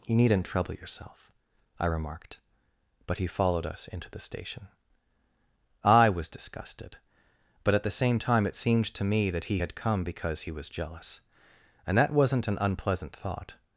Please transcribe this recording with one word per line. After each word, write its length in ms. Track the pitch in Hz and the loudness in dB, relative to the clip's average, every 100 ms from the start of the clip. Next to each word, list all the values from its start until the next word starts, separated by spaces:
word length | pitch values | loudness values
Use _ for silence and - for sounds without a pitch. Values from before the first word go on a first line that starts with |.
"You 100 | - | 2
needn't 300 | 113 120 98 | 4 6 4
trouble 300 | 90 95 90 | 2 -2 -2
yourself," 560 | 85 - - - - _ _ _ _ _ _ | -6 -10 -10 -12 -20 _ _ _ _ _ _
I 60 | |
remarked, 540 | 85 80 76 80 - - _ _ _ _ _ _ - | -2 0 -4 -8 -14 -18 _ _ _ _ _ _ -8
but 100 | - | -4
he 100 | 92 | -2
followed 380 | - 92 87 | 0 2 2
us 220 | 82 80 - | -2 -8 -10
into 220 | 90 - | -12 -12
the 100 | - | -12
station. 480 | - - - - 95 _ _ _ _ _ _ _ _ _ _ _ | -10 -10 -10 -14 -16 _ _ _ _ _ _ _ _ _ _ _
I 260 | 101 113 113 | 6 8 6
was 200 | 85 80 | 4 -6
disgusted, 680 | - - - - - - - _ _ _ _ _ _ | -8 -10 -10 -14 -14 -16 -16 _ _ _ _ _ _
but 100 | - | 2
at 100 | 101 | 2
the 80 | 104 | 2
same 280 | - 127 117 | 0 2 2
time 260 | - 117 | 4 4
it 100 | 98 | 4
seemed 300 | - 117 117 | 0 2 2
to 180 | 107 - | 2 -2
me 260 | 98 107 101 | 0 2 2
that 160 | 85 | -2
he 160 | - 98 | -2 -2
had 160 | 87 | -2
come 300 | - 113 104 | -4 -2 -2
because 380 | 87 - 85 76 | -2 -4 -4 -4
he 80 | - | -6
was 180 | 76 71 | -8 -8
jealous; 520 | - 80 80 - - _ _ _ _ _ _ - | -8 -8 -8 -12 -12 _ _ _ _ _ _ 0
and 100 | 101 | 2
that 140 | 143 | 4
wasn't 360 | 147 135 127 107 | 4 4 2 0
an 100 | 101 | 0
unpleasant 540 | 101 95 - 92 78 | 0 -2 -2 -4 -4
thought. 400 | - 98 87 - - _ | -10 -8 -8 -12 -20 _